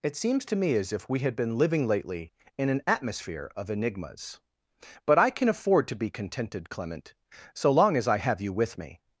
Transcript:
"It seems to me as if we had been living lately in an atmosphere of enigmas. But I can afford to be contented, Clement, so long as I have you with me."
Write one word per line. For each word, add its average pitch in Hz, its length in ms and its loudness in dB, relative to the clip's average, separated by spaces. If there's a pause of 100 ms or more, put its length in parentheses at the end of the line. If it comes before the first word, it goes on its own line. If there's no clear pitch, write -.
"It 147 120 -4
seems 262 300 0
to - 100 -2
me 185 220 2
as 95 140 0
if 104 160 -6
we 131 120 0
had 127 160 -2
been 113 240 -2
living 156 260 2
lately 90 480 -2 (240)
in 135 120 0
an 135 180 0
atmosphere 98 680 -4
of 98 140 -8
enigmas. 104 680 -6 (680)
But 151 140 6
I 226 100 6
can 254 180 0
afford 196 420 4
to 107 120 -8
be 110 80 -2
contented, 101 640 -8
Clement, 82 420 -8 (400)
so - 180 4
long 170 240 6
as 113 120 2
I 110 100 4
have 101 240 0
you 101 100 -4
with 110 280 -2
me." 80 200 -14 (200)